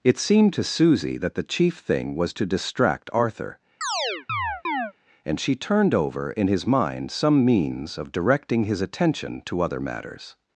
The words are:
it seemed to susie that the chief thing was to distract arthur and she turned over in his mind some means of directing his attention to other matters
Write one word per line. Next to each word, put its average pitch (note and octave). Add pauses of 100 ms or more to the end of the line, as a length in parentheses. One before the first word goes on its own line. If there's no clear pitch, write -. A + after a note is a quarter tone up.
it B2
seemed G#3
to A2
susie A2
that F2
the F2+
chief -
thing C#2
was E2+
to A2+
distract F2+
arthur A2 (1600)
and -
she C3+
turned G3+
over C#2+
in G2+
his G2
mind C#2+
some D3
means D2
of D2+
directing A2+
his G2
attention F2+
to F2
other D2
matters - (200)